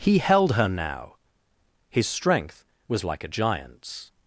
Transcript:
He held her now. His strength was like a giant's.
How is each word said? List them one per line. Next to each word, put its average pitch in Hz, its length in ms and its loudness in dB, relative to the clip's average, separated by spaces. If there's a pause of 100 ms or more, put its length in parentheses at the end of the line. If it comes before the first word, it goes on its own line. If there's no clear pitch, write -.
He 202 160 4
held 190 360 4
her 107 140 2
now. 80 500 -6 (720)
His - 200 0
strength 131 560 -2 (240)
was 107 160 -4
like 80 220 -6
a - 40 -12
giant's. 78 840 -6 (140)